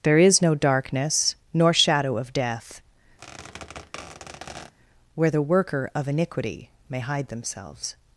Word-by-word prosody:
There 150 Hz, 0 st, +4 dB
is 190 Hz, +3 st, +8 dB
no 165 Hz, -3 st, +3 dB
darkness, 140 Hz, 0 st, +1 dB, 0.2 s
nor 165 Hz, +1 st, +4 dB
shadow 140 Hz, -4 st, +3 dB
of 125 Hz, 0 st, -8 dB
death, 120 Hz, -5 st, -6 dB, 2.3 s
where 160 Hz, 0 st, +1 dB
the 155 Hz, -1 st, 0 dB
worker 150 Hz, -4 st, -1 dB
of 145 Hz, -1 st, -5 dB
iniquity 140 Hz, -5 st, -5 dB, 0.2 s
may 130 Hz, -2 st, -7 dB
hide 140 Hz, +1 st, -6 dB
themselves." 115 Hz, +1 st, -9 dB
145 Hz, 120 wpm, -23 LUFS, 130-160 Hz, 2.3 s, is